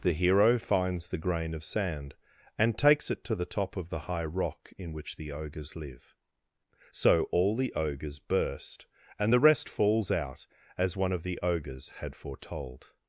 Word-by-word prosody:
The 90 - +3
hero 95 +8 +5
finds 90 -5 0
the - - -3
grain 80 -1 -1
of 80 0 -6
sand 80 -7 -2 0.4
and 110 +1 +3
takes 145 +4 +5
it - - -4
to 115 - 0
the 90 - -2
top 100 +1 -3
of 90 -2 -5
the 80 0 -6
high 85 -2 -2
rock 80 +4 -4
in 85 -4 -7
which 75 -1 -7
the 75 -2 -7
ogres 75 0 -7
live. 70 -7 -10 0.8
So - - +4
all 100 +5 +3
the 130 -1 0
ogres 75 -1 -3
burst - - -2 0.3
and 105 +3 +3
the 125 - +7
rest 155 -1 +6
falls 105 0 +2
out 70 -6 -2 0.3
as 90 +1 0
one 95 -1 +1
of 85 -3 -2
the 90 -1 -4
ogres 75 -7 -2
had - - -7
foretold. 65 -1 -9
90 Hz, 180 wpm, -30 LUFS, 75-100 Hz, 0.8 s, the